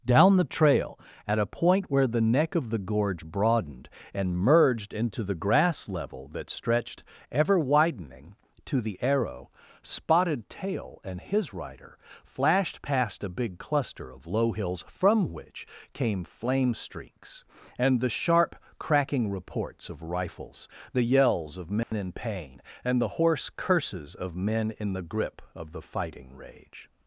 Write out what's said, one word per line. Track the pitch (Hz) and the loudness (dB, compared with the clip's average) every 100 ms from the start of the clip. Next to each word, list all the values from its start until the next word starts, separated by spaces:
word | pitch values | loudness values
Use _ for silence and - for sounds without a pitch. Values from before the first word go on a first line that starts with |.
Down | 113 123 185 190 | 6 6 8 6
the | |
trail | 160 - 151 120 - - - - - | 2 4 4 4 2 -8 -20 -12 -2
at | 107 | 0
a | |
point | 104 - 170 190 - | 0 2 2 2 2
where | 139 131 | 2 4
the | 113 | 4
neck | 113 127 160 | 4 4 2
of | 170 120 | 0 0
the | 110 | -4
gorge | 95 107 101 87 | 0 0 2 -2
broadened | 80 98 110 117 76 64 - - - | -4 0 4 2 0 -12 -16 -20 -8
and | 98 92 | -2 0
merged | 87 101 165 147 120 101 | 2 4 6 4 2 -6
into | 104 117 - | -4 -2 -2
the | 98 | -4
grass | 87 101 123 175 156 - | -2 2 4 2 -2 -6
level | 90 71 65 69 | -6 -6 -10 -10
that | 82 78 | -8 -8
stretched, | - - 120 - - - - - | -6 0 0 -2 -16 -20 -20 -4
ever | 135 156 196 | 0 2 2
widening, | 131 147 165 123 69 65 76 104 _ - | 4 4 4 0 -10 -12 -18 -20 _ -20
to | - 135 | -2 0
the | 107 95 | 0 -2
Arrow, | 123 143 90 64 - _ - - | 0 2 0 -6 -14 _ -20 -20
Spotted | - - - 165 180 139 - | -12 -10 2 4 4 -2 -6
Tail | - 190 156 64 67 | -8 -6 -4 -8 -10
and | 98 92 | -6 -6
his | - 208 180 | 0 0 0
rider | 92 71 67 - - - - | -6 -8 -10 -20 -20 -20 -20
flashed | _ - 135 185 185 - | _ 0 2 2 0 -8
past | - 135 110 - | -2 0 0 -2
a | 98 | -6
big | 90 117 87 | -2 -4 -4
cluster | - 147 - - 65 | -2 -2 -2 -8 -12
of | 65 82 | -12 -2
low | 107 117 | 2 2
hills | 101 92 90 - | 0 -2 -4 -8
from | - 190 220 170 | 2 4 4 2
which | 82 65 - - - - | -4 -12 -16 -16 -20 -20
came | - 120 98 | -2 0 0
flame | 87 - 120 135 127 | -4 -6 -2 2 2
streaks | 113 - 82 82 _ - - _ - - - | 0 -6 -12 -12 _ -16 -16 _ -20 -18 0
and | 131 127 | 2 4
the | 123 | 2
sharp, | - - 170 170 - - _ | 0 2 4 2 -4 -20 _
cracking | - 147 139 135 107 | 0 0 2 0 0
reports | 95 - 123 80 - - | -2 -4 -6 -6 -8 -14
of | 76 | -10
rifles, | 80 87 90 - 60 - - - - | -4 -2 -4 -8 -12 -14 -16 -20 -4
the | 127 | -2
yells | 120 135 131 95 78 82 | 2 4 4 2 -4 -10
of | 82 | -4
men | 104 - 110 | -4 -2 -4
in | 95 | -6
pain, | - 117 98 71 65 - - | -6 -6 -6 -10 -16 -20 -8
and | 123 127 | -2 0
the | 110 - | 0 0
hoarse | 165 156 - | 0 0 -6
curses | - - 175 - 92 76 - | -10 0 0 0 -8 -10 -8
of | 92 85 | -6 -2
men | 101 110 110 107 | -2 0 -2 -4
in | 104 | -4
the | 95 | -4
grip | 85 110 87 - - - | -4 -4 -4 -6 -16 -12
of | 82 | -10
the | 80 | -10
fighting | - 104 85 76 65 67 | -8 -6 -6 -8 -18 -16
rage. | 64 64 - - - _ | -18 -18 -20 -20 -20 _